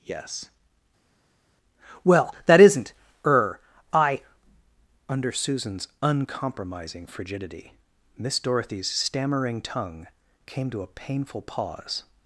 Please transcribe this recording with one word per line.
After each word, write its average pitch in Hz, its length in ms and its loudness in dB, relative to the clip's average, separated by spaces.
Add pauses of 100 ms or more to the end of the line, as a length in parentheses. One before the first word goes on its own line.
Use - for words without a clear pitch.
"Yes. - 460 -12 (1500)
Well, 175 300 4 (120)
that 170 140 10
isn't 196 340 10 (320)
er 120 340 2 (320)
I" 147 300 2 (880)
Under 131 220 -2
Susan's 113 560 -6 (140)
uncompromising 95 1040 -4
frigidity 92 680 -12 (440)
Miss 113 220 -4
Dorothy's 117 500 -4
stammering 131 720 -4
tongue 85 460 -10 (400)
came 131 240 -6
to 113 120 -6
a 92 40 -8
painful 135 560 -8
pause. - 640 -8 (220)